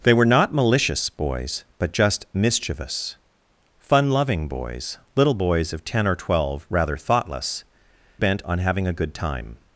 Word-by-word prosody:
They 120 - +8
were 120 0 +6
not 120 +5 +5
malicious 130 -1 +3
boys, 65 -4 -5 0.2
but - - -2
just 105 -1 +2
mischievous, 115 +4 -1 0.6
fun 140 -1 +3
loving 130 - 0
boys 60 -2 -7 0.2
little 140 +2 +5
boys 85 -5 0
of 80 0 -10
ten 110 +1 -1
or 95 -2 +2
twelve 70 -1 -2
rather 80 -4 0
thoughtless, - - -1 0.5
bent 95 +1 0
on 90 0 -3
having 95 +1 0
a 90 - 0
good 80 -3 -5
time. - - -6
95 Hz, 155 wpm, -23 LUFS, 80-120 Hz, 0.6 s, They